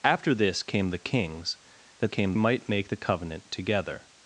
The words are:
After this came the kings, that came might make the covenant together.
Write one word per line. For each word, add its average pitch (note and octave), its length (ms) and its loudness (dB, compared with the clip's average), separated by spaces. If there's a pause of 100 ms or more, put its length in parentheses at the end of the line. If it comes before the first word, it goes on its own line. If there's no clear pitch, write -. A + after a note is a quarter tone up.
After D3+ 300 4
this G#2 300 2
came G2 260 0
the F2+ 80 -4
kings, E2+ 600 -4 (420)
that A2 120 0
came G2 280 0
might A2+ 340 2
make G2+ 200 0
the G#2 100 -6
covenant E2 520 -4
together. F#2 580 -4 (180)